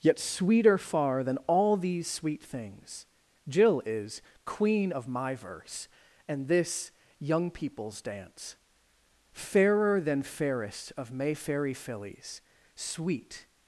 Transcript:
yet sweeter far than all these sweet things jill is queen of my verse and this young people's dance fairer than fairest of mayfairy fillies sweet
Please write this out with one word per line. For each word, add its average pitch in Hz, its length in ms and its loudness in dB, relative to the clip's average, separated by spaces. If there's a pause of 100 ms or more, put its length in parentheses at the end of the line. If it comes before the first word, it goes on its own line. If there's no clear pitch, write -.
yet 160 160 6
sweeter 214 600 4
far 139 440 0
than 131 220 0
all 202 320 4
these 175 320 -2
sweet 151 320 -4
things - 640 -12 (420)
jill 165 380 4
is 110 380 -4 (220)
queen 214 460 2
of 131 200 -4
my 131 260 -2
verse - 540 -12 (400)
and 139 180 -4
this 170 460 0 (260)
young 160 320 0
people's 110 500 -8
dance - 540 -10 (760)
fairer 202 680 2
than 143 220 0
fairest 123 760 -4
of 120 140 -10
mayfairy 143 640 -4
fillies - 680 -12 (360)
sweet - 720 -6 (180)